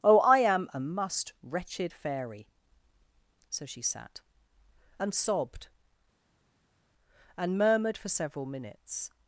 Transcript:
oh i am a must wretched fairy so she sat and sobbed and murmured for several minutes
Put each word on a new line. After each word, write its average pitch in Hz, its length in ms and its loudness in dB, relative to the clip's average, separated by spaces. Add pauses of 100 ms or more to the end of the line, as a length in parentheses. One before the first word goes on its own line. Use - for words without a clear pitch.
oh 214 160 10
i 262 200 8
am 190 340 2
a 139 60 -6
must 180 540 -6 (100)
wretched 175 500 -6
fairy 123 560 -8 (1040)
so - 140 -8
she 123 180 -12
sat - 380 -6 (760)
and 196 160 -2
sobbed - 540 0 (1700)
and 185 200 -2
murmured 220 380 2
for - 140 -10
several 147 340 -4
minutes 131 680 -10 (180)